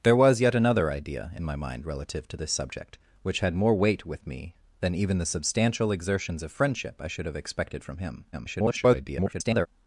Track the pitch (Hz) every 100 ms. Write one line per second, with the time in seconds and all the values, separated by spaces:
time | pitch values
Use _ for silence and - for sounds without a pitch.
0 | 117 123 135 120 123 117 120 110 80 71
1 | 73 65 67 - 82 73 69 62 78 71
2 | 73 78 - - 78 - 67 - - -
3 | _ _ 95 - 95 87 107 104 104 98
4 | - 73 - 64 87 _ _ _ 92 87
5 | 98 95 85 85 - - 113 - 110 95
6 | 85 98 - 82 78 - 139 127 - -
7 | 78 - 82 76 - - - 71 - 76
8 | 90 60 - 71 - - 107 - 123 123
9 | 69 69 95 - - 113 85 _